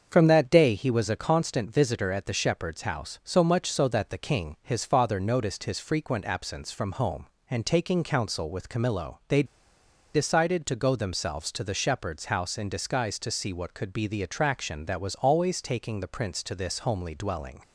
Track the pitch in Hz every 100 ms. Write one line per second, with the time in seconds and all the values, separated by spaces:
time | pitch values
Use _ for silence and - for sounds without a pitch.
0 | _ 180 160 160 127 170 143 101 135 117
1 | 107 107 - 160 160 135 104 131 127 117
2 | 95 98 - 98 - 101 85 - - 76
3 | - - - 185 170 180 - - 135 113
4 | 95 92 - 127 78 - - 117 - 135
5 | 117 101 98 127 104 - - 95 - 156
6 | - 117 98 92 - 78 69 - 101 92
7 | 113 71 - _ _ 123 - 170 - 180
8 | 156 139 104 - 80 92 - 120 123 98
9 | 71 - _ 143 139 _ _ _ _ _
10 | _ 151 - 170 170 180 - 117 131 127
11 | 101 87 87 76 - - 101 95 147 127
12 | 95 78 - 101 90 - 101 95 - 135
13 | 110 - 117 - 107 87 87 - 101 110
14 | 107 104 92 - 147 131 - 76 80 90
15 | 95 - 131 160 180 175 - 123 - 104
16 | 92 - 104 82 - 92 90 - 127 101
17 | 87 76 101 85 67 67 _